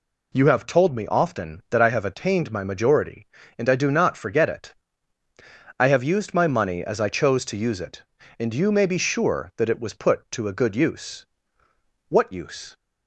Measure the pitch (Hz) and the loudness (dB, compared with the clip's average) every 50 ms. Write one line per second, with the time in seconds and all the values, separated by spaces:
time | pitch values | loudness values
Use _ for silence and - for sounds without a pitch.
0 | _ _ _ _ _ _ - 131 135 151 131 120 - - - 165 185 180 131 113 | _ _ _ _ _ _ 2 4 6 6 4 4 0 0 2 4 4 4 0 -4
1 | 101 - 101 123 160 175 - - 87 80 80 101 _ _ - 113 117 113 120 113 | -4 0 0 0 0 0 -2 -10 -10 -10 -12 -16 _ _ 2 4 4 4 4 0
2 | 98 98 - - - 185 196 180 156 107 110 104 98 95 98 92 110 127 151 127 | -4 -4 -8 -4 -2 0 0 0 -2 -2 -4 -6 -4 -4 -4 0 2 2 2 2
3 | 90 - - - - _ _ - - - _ - 120 127 131 127 147 139 139 160 | 0 -4 -10 -18 -20 _ _ -20 -20 -20 _ -2 2 2 2 2 2 0 2 2
4 | 180 165 - - - 104 101 151 160 - 73 - - - _ _ _ _ _ _ | 2 0 0 -4 -10 -2 0 0 0 0 -2 -10 -12 -20 _ _ _ _ _ _
5 | _ _ _ _ _ _ _ - - - - - _ - - _ 127 131 143 127 | _ _ _ _ _ _ _ -20 -20 -20 -20 -20 _ -20 -2 _ 2 4 4 2
6 | 127 147 185 214 202 - - 170 175 160 131 113 104 95 87 87 - - 107 101 | 2 0 -2 -2 -4 -2 0 0 2 2 2 0 0 0 -4 -6 -6 -8 -4 -4
7 | 107 101 - - 156 139 131 127 - - - 101 110 120 107 90 82 71 - - | -4 -4 0 0 2 2 2 0 -2 -6 -6 -4 -4 -4 -4 -4 -8 -12 -14 -20
8 | _ _ _ _ - - - - 117 113 110 131 185 208 208 202 202 175 185 170 | _ _ _ _ -20 -20 -8 -6 -6 -4 -2 0 0 2 2 2 2 2 0 -2
9 | - - - 233 220 131 82 69 78 92 _ - 113 110 117 - 117 104 - _ | -2 -2 -2 0 0 0 0 -2 -6 -10 _ -2 -2 -2 0 -4 -4 -10 -10 _
10 | - 185 110 - _ _ - - 107 101 95 - 127 113 95 117 160 131 - - | 0 0 0 0 _ _ -8 -6 -6 -6 -2 -2 -2 -2 0 0 -2 -2 -2 -6
11 | - - - - _ _ _ _ _ _ _ _ _ _ _ _ _ _ _ _ | -14 -16 -16 -18 _ _ _ _ _ _ _ _ _ _ _ _ _ _ _ _
12 | _ _ 151 214 240 - 92 90 76 - - - - - - _ _ _ _ _ | _ _ 0 0 0 0 -8 -12 -12 -12 -14 -16 -16 -18 -20 _ _ _ _ _
13 | _ | _